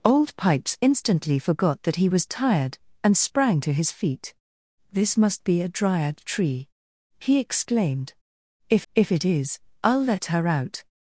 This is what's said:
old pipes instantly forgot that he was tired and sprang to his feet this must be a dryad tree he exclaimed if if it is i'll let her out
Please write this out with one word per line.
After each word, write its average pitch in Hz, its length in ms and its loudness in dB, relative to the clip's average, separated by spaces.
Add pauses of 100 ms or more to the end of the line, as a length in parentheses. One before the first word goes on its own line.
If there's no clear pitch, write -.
old 285 320 2
pipes - 460 0
instantly 175 560 0
forgot 156 460 -2
that 160 140 -2
he 185 120 2
was 180 160 0
tired 175 540 -2 (240)
and 202 120 4
sprang 254 460 0
to 147 120 -2
his 156 180 -2
feet - 420 -6 (580)
this 196 240 -2
must 214 280 0
be 175 180 0
a 180 80 -4
dryad 175 560 -2
tree 135 420 -4 (520)
he 277 180 2
exclaimed 170 760 -2 (540)
if - 260 0
if 208 200 2
it 165 120 0
is 151 360 -2 (240)
i'll 254 180 2
let 233 240 -2
her 170 220 0
out 143 340 -2 (220)